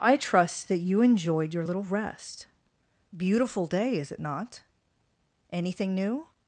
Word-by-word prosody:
I 255 Hz, +5 st, +7 dB
trust 180 Hz, -9 st, +2 dB
that 190 Hz, -3 st, +1 dB
you 185 Hz, +5 st, +2 dB
enjoyed 165 Hz, -10 st, +3 dB
your 170 Hz, -1 st, -2 dB
little 175 Hz, +4 st, -3 dB
rest. 205 Hz, +2 st, -6 dB, 0.7 s
Beautiful 200 Hz, +2 st, +1 dB
day, 210 Hz, +9 st, 0 dB
is 140 Hz, -2 st, -6 dB
it -, -, -12 dB
not? 150 Hz, -, -7 dB, 0.9 s
Anything 185 Hz, +3 st, -3 dB
new?" 220 Hz, +12 st, -3 dB
190 Hz, 140 wpm, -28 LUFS, 175-220 Hz, 0.9 s, I